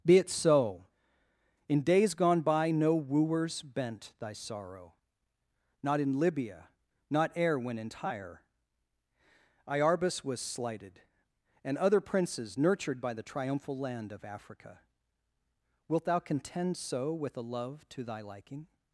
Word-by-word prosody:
Be 175 +2 +10
it 190 - +3
so: 125 - +4 0.8
in 145 0 +4
days 185 +4 +5
gone 175 -1 +4
by 155 +1 +3
no 155 0 +4
wooers 160 +2 +1
bent 125 -7 -7
thy 110 -2 -9
sorrow, 95 -4 -11 0.9
not 145 +1 +1
in 140 -2 +1
Libya, 140 - -1 0.4
not 155 +2 +2
ere 170 -4 +2
when 120 -1 -5
in 110 0 -8
Tyre; - - -8 1.2
Iarbas 160 +5 +2
was 130 -4 -4
slighted, 110 -7 -7 0.6
and 135 +1 -3
other 195 +2 +5
princes 175 - -2
nurtured 150 -4 +1
by 125 -1 -3
the 110 -1 -9
triumphal 140 +1 -5
land 120 -6 -7
of 100 - -15
Africa; 105 0 -15 1.1
wilt 165 0 0
thou 175 0 +2
contend 175 +4 -4
so 135 +5 -3
with 145 -6 -6
a 125 - -6
love 125 +5 -8
to 130 - -9
thy 110 -2 -9
liking? 105 - -15
140 Hz, 135 wpm, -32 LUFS, 120-165 Hz, 1.2 s, Be